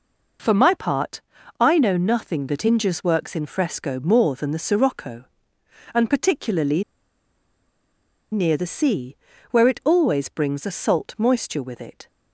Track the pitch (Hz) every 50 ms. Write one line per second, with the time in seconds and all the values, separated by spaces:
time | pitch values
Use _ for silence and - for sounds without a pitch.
0 | _ _ _ _ _ _ _ _ - 240 202 196 247 339 381 _ - 185 143 135
1 | - - - - _ _ _ - - - _ _ 233 269 339 339 254 208 185 175
2 | 175 196 233 226 - _ 170 147 139 127 143 - - 220 233 226 - 196 170 -
3 | - 175 165 160 - - - 160 151 - - - 180 160 - - - 147 131 131
4 | 127 165 214 247 214 156 131 - 156 143 151 160 - - 208 208 254 262 - -
5 | - 135 117 120 123 _ _ _ _ _ _ _ _ _ _ - - - - 233
6 | 233 - - 277 - 381 311 - - - 196 165 147 143 147 170 208 _ _ _
7 | _ _ _ _ _ _ _ _ _ _ _ _ _ _ _ _ _ _ _ _
8 | _ _ _ _ _ _ 214 214 180 165 156 139 180 - - - 311 285 214 139
9 | 123 127 - _ _ _ _ _ _ _ - 233 233 254 247 - _ 294 339 359
10 | 330 220 151 143 135 - _ - 151 139 143 143 - 202 - - - - 190 160
11 | - - - - 214 247 262 233 - - - 151 123 127 123 - 120 123 _ _
12 | - _ _ _ _ _